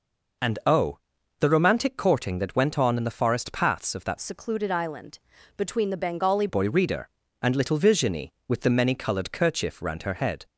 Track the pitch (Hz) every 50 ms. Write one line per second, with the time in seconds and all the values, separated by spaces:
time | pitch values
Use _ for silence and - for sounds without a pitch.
0 | _ _ _ _ _ _ _ _ - 120 107 - - 135 156 156 98 73 69 _
1 | _ _ _ _ _ _ _ _ - 143 156 156 170 185 220 233 - 262 _ -
2 | - 190 156 - - - 92 90 98 90 - 127 131 151 - 147 131 123 120 120
3 | 117 117 - - 127 113 120 123 - - - - 180 147 101 - - - - 95
4 | - - 87 - - - 185 - - - 220 220 208 190 185 170 170 160 147 120
5 | - 160 - _ _ _ _ - - _ _ - 202 - - 233 214 196 190 170
6 | 185 175 170 165 185 190 196 208 208 202 - 98 95 104 120 185 190 107 90 67
7 | 58 _ _ _ _ _ _ _ - 123 127 139 131 - 156 151 160 214 214 -
8 | - 107 87 78 67 - _ _ _ - 123 - - 127 120 123 123 127 131 -
9 | - - 101 95 90 - - - 175 165 156 - - 80 - - 92 82 80 82
10 | - 101 92 - 135 113 80 69 - _ _